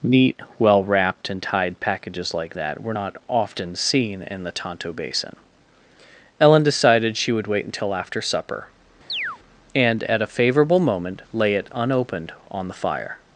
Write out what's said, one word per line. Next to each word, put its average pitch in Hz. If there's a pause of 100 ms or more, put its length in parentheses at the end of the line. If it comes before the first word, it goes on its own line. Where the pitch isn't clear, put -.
Neat, 131 (180)
well 104
wrapped 95
and 95
tied 90
packages 92
like 82
that 76
were 110
not 101 (140)
often 98
seen 104
in 98
the 120
Tonto -
Basin. - (1000)
Ellen 156
decided 117
she -
would 107
wait 104
until 98
after 92
supper, - (1080)
and 117
at 110
a 107
favorable 151
moment 95 (120)
lay 107
it 98
unopened 120 (180)
on 92
the 92
fire. 67 (160)